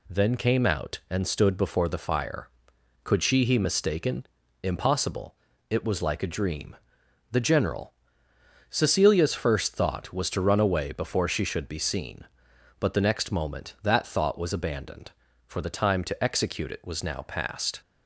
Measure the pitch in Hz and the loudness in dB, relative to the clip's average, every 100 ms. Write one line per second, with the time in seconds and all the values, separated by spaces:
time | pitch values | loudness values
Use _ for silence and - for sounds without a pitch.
0 | - 87 104 123 120 127 113 73 - - | -4 2 2 4 2 4 4 2 -4 -10
1 | _ 92 92 - 101 92 95 - 85 85 | _ -2 -2 4 4 4 0 2 0 -2
2 | - 76 71 - - _ _ _ _ _ | -2 -2 -2 -10 -14 _ _ _ _ _
3 | - 98 - 131 120 123 92 - 80 80 | 0 0 4 2 4 2 2 0 -2 -2
4 | 123 127 - _ _ _ 95 90 135 139 | -4 -4 -10 _ _ _ -4 0 2 2
5 | - - - _ _ _ _ 110 113 95 | -2 -6 -10 _ _ _ _ -2 0 0
6 | 82 73 90 95 95 76 - - _ _ | 0 -2 -4 -2 -2 -2 -8 -18 _ _
7 | _ _ _ 123 117 156 92 58 - _ | _ _ _ -2 4 2 2 -4 -10 _
8 | _ _ _ _ _ _ _ - 156 - | _ _ _ _ _ _ _ -2 0 6
9 | 202 196 151 - 123 107 - - 85 - | 6 6 2 2 2 2 0 -2 -2 -2
10 | - 92 92 101 95 104 107 82 69 - | -6 -4 -2 2 4 4 4 2 -2 -6
11 | 82 95 87 - 98 85 71 80 - 90 | -2 0 0 0 -2 -2 -6 -6 -4 -4
12 | 60 - - _ _ _ - _ 95 101 | -6 -14 -20 _ _ _ -20 _ 0 4
13 | 101 110 - 92 76 69 - - 101 117 | 4 2 -2 -2 -2 -6 -14 -6 0 0
14 | - 98 76 - 85 92 82 69 - - | 0 0 0 -2 -4 -2 -4 -6 -10 -16
15 | - _ _ _ _ 92 85 - 104 92 | -18 _ _ _ _ -6 -6 0 2 2
16 | 87 - 123 - 101 - 71 - - 82 | -2 -2 -2 0 -2 -4 -6 -8 -8 -6
17 | 87 67 - - 67 - - - _ _ | -6 -6 -8 -6 -6 -6 -8 -8 _ _